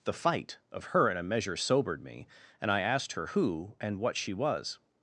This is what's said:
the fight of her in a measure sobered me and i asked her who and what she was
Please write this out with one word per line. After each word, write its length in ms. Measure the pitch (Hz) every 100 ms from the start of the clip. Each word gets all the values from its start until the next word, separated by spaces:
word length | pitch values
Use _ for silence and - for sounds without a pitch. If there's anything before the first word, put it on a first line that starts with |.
the 100 | -
fight 440 | - 170 139 - - _
of 140 | 95
her 240 | - 185 120
in 80 | 90
a 60 |
measure 320 | 87 117 101
sobered 480 | 82 - 131 113 78
me 240 | 67 60 - - - _
and 120 | 107
i 100 | 101
asked 320 | 98 131 -
her 140 | -
who 500 | 82 202 139 80 98 -
and 180 | 107 98
what 180 | 117 -
she 160 | -
was 460 | 95 143 87 - - _ _